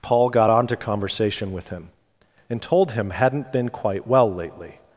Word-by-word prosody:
Paul 120 0 +3
got 115 -3 +4
onto 120 +1 +3
conversation 105 -1 -3
with 90 -1 -11
him, 90 -2 -13 0.6
and 120 -1 -6
told 185 +4 +2
him 110 -4 -4
hadn't 130 +6 -1
been 125 -2 -1
quite 100 0 -5
well 125 -4 +5
lately. 85 -2 -12
115 Hz, 170 wpm, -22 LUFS, 100-125 Hz, 0.6 s, well